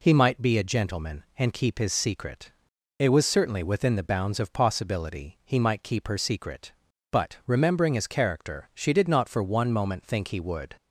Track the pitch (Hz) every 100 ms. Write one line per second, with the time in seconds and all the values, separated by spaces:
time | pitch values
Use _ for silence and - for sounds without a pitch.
0 | 170 151 127 127 120 113 92 120 98 90
1 | 78 76 - - 120 - 123 - 104 -
2 | - 95 73 - - _ _ _ _ _
3 | 139 139 - 202 170 101 85 104 127 107
4 | 87 95 98 101 107 - 117 - 92 92
5 | 80 76 71 - _ 131 113 107 - 113
6 | - 101 - 110 - 67 - _ _ _
7 | _ 117 85 - - 123 160 180 160 123
8 | - - 113 80 - 71 - - - 156
9 | 170 147 117 120 95 110 120 113 98 92
10 | - 110 95 98 87 82 69 - _